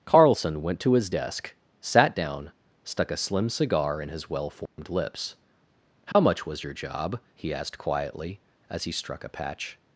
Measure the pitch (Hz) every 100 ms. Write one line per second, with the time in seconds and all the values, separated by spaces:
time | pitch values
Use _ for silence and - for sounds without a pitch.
0 | - 160 156 110 85 76 82 87 131 123
1 | 98 85 64 - - _ _ _ - 120
2 | 147 - 78 71 73 _ _ _ - -
3 | 87 78 - 98 113 - 143 82 73 76
4 | 73 80 - 73 76 - - - 76 87
5 | - - - - _ _ _ _ _ _
6 | - 208 143 - - 76 71 71 69 71
7 | 82 113 _ _ 80 69 76 - - 73
8 | 71 - 82 101 _ _ _ 82 85 -
9 | - 67 - - 71 78 - - _